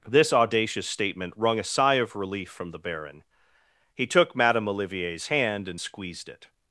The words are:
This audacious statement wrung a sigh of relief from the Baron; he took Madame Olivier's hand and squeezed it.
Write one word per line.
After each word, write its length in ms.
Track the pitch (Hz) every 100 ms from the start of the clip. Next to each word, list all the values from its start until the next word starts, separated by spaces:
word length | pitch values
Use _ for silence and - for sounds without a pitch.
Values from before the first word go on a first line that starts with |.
| -
This 260 | 135 156
audacious 540 | 131 113 113 110 101 -
statement 460 | - 101 90 90 107
wrung 220 | 113 110
a 40 |
sigh 320 | 98 - 139
of 200 | 135 113
relief 340 | 104 95 98 90
from 220 | - 90
the 80 | 82
Baron; 440 | 87 80 76 73 _ _ _ _ _ _ _
he 140 | - 127
took 280 | 175 170
Madame 320 | 127 120 113 104
Olivier's 600 | 101 98 95 87 82 -
hand 420 | 147 117 104 92
and 140 | 87
squeezed 500 | - - 92 85 -
it. 180 | - - _ _